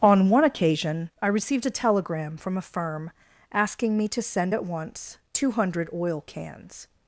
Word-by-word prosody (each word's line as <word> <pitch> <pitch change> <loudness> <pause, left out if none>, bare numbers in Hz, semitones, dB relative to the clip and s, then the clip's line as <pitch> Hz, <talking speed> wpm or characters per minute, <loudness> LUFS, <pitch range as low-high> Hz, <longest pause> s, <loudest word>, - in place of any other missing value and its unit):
On 200 -2 +8
one 245 +8 +7
occasion 165 - +2
I 205 - +1
received 220 +6 +1
a 265 - +1
telegram 175 -10 0
from 190 +4 -4
a - - -3
firm 165 -2 -6 0.4
asking 215 +2 +1
me 215 0 +1
to 235 +3 -3
send 205 -3 -1
at 220 - -1
once 165 -3 -8 0.2
two 275 -2 +2
hundred 180 -8 -1
Oil 170 -3 -3
cans. 80 -1 -13
190 Hz, 170 wpm, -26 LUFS, 165-215 Hz, 0.4 s, On